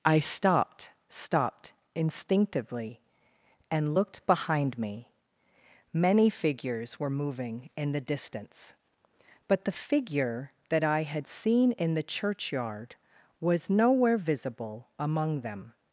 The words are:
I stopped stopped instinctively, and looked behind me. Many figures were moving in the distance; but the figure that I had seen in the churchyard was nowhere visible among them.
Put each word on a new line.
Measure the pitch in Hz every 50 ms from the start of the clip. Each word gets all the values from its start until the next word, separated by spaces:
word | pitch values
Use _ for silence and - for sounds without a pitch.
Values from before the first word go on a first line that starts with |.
| _
I | 160 156
stopped | 156 147 - - - - 196 180 143 - - _ - - - _ _ _ _
stopped | - - - - - 156 131 113 _ _ - - _ _ _ _ _
instinctively, | 165 165 160 - - - - 196 196 208 - - 139 110 _ 127 120 113 110 117 _ _ _ _ _ _ _ _ _ _ _ _ _ _ _
and | 165 156 151 151 151
looked | 185 208 _ - - _
behind | - 180 160 - - 156 147 143 135 123
me. | 120 113 104 101 113 120 _ _ _ _ _ _ _ _ _ _ _ _ _ _ _ _ _
Many | - 160 175 180 202 220 220 220
figures | - - - 156 139 123 - 127 120 113 117 117 - -
were | 147 139
moving | 139 139 143 143 131 123 127 120 113 120 123 - _
in | - 147 147 143
the | 143
distance; | 123 - 147 139 - - - - 101 - _ - - - - _ _ _ _ _ _ _ _ _ _ - - _ _ -
but | 202 190 _
the | 196 180
figure | - - - 294 294 254 202 147 143 135 120 117 120 139 - _ _ _ _
that | 165 156 156
I | 151 151 156 160
had | 147 151 156 139
seen | - - - - 220 233 240 254 247 233
in | - 175 165 160
the | 156 156 -
churchyard | - - - 208 202 - - - 151 131 120 113 107 104 117 - - _ _ _ _ - _ _ _ _
was | 160 175 175 170 - -
nowhere | 190 208 226 247 269 254 254 226 233
visible | 220 175 156 151 127 - 131 113 - 113 110 107 117 120 _ _
among | - 147 151 156 156 156 160 156 143
them. | 117 113 104 98 95 117 _ _ _ _